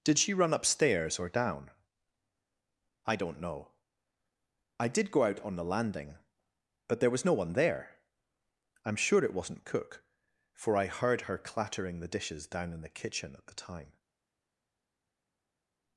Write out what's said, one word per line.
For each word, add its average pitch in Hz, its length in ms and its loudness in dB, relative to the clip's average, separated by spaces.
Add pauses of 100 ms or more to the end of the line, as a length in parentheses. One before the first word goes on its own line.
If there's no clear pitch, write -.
"Did 151 140 6
she - 160 2
run 175 200 4
upstairs 95 640 2
or 87 100 -4
down?" 85 400 -2 (1400)
"I 110 100 2
don't 87 240 -4
know. 76 360 -8 (1040)
I 120 80 2
did 202 240 0
go 143 140 6
out 101 160 0
on 95 160 -6
the 87 60 -4
landing, 87 540 -2 (720)
but 120 140 0
there 123 100 4
was 123 120 -2
no 180 100 4
one 87 200 0
there. 104 480 0 (840)
I'm 107 120 -2
sure 190 280 4
it 117 100 0
wasn't 90 320 -6
cook, - 380 -6 (500)
for 104 240 0
I 98 100 2
heard 120 360 0
her 92 140 -4
clattering 92 600 -6
the 85 80 -8
dishes 82 400 -6
down 87 240 -6
in 82 100 -10
the 78 80 -14
kitchen - 460 -8
at - 120 -20
the - 80 -20
time." 80 400 -14 (2000)